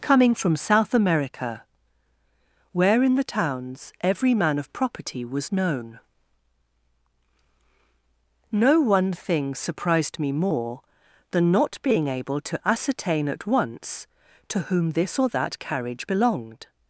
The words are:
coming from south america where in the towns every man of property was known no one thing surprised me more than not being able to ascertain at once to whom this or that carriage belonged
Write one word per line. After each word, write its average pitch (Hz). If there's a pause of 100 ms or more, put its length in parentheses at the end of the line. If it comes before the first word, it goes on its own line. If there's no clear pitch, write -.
coming 254
from 165
south 214
america 147 (1080)
where 196
in 262
the 269
towns 131
every 220
man 165
of 143
property -
was 135
known 139 (2500)
no 247
one 196
thing 147
surprised 165
me 143
more 139 (500)
than 170
not -
being 160
able 135
to -
ascertain 180
at 143
once 147 (420)
to -
whom 170
this 165
or 262
that 143
carriage 123
belonged 190 (220)